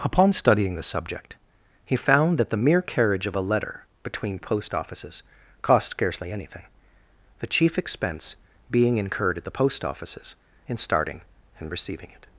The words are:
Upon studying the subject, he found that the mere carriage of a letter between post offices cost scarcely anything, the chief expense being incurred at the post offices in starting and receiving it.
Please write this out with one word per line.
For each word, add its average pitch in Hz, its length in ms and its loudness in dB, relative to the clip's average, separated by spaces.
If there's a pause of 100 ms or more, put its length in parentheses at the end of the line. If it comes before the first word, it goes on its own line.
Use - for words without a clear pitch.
Upon 190 300 6
studying 101 420 2
the 82 80 -6
subject, - 520 -6 (500)
he 131 100 0
found 147 440 4
that 113 100 2
the - 80 -2
mere 151 240 4
carriage 101 460 0
of 92 80 -6
a 98 60 0
letter 101 400 -2 (200)
between - 380 -6
post - 360 -4
offices - 480 -8 (400)
cost - 280 4
scarcely 87 400 -4
anything, 98 340 -10 (760)
the - 60 -6
chief - 320 2
expense - 580 -4 (340)
being 120 280 4
incurred 95 400 -2
at 85 60 -10
the - 60 -8
post - 340 0
offices - 520 -8 (320)
in 120 80 -4
starting 78 460 -2 (360)
and 80 140 -10
receiving 78 420 -8
it. - 120 -20 (140)